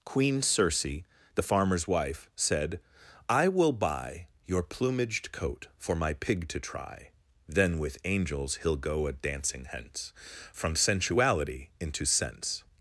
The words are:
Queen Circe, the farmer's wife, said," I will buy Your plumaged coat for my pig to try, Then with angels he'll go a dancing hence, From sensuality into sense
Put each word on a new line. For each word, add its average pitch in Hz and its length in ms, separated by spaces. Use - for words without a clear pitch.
Queen 135 380
Circe, 85 640
the - 80
farmer's 95 440
wife, 78 480
said," 76 440
I 143 180
will 175 260
buy 73 540
Your 90 180
plumaged 127 680
coat - 360
for - 160
my 80 200
pig 87 340
to - 120
try, - 520
Then 85 300
with 71 260
angels 76 580
he'll 80 140
go 76 300
a 69 40
dancing 67 540
hence, - 500
From 80 220
sensuality 90 920
into 76 260
sense - 580